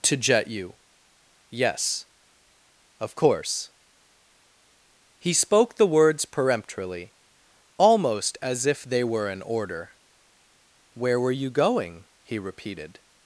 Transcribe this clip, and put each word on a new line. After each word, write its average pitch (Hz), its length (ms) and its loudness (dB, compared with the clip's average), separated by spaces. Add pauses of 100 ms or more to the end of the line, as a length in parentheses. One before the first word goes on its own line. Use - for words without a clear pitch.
"To 147 140 2
jet 117 300 2
you; 98 280 -8 (720)
yes. - 560 -2 (960)
Of 107 160 -10
course." - 540 0 (1500)
He 175 140 -2
spoke 220 420 4
the 220 100 4
words 156 400 4
peremptorily, 101 880 -4 (640)
almost 175 640 4
as 127 240 -4
if 143 180 0
they 123 200 0
were 110 260 -2
an 95 120 -8
order. 95 500 -6 (1000)
"Where 123 260 0
were 127 120 0
you 135 180 -4
going?" 123 560 0 (180)
he 113 160 -8
repeated. 92 600 -12 (260)